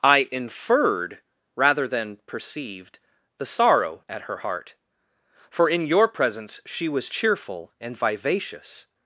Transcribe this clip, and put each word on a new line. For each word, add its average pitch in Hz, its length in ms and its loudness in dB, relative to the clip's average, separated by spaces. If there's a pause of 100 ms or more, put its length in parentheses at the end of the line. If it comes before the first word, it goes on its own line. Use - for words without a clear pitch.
I 139 280 6
inferred 123 880 -2 (360)
rather 139 320 4
than 110 380 -4
perceived 113 760 -12 (380)
the 139 80 -6
sorrow 123 640 2
at - 140 -8
her 98 140 -8
heart, - 380 -8 (760)
for 165 200 2
in 170 160 0
your 185 220 6
presence 110 580 -2
she - 240 -6
was 139 200 -2
cheerful 98 720 -4
and 120 180 -10
vivacious. 110 880 -4 (180)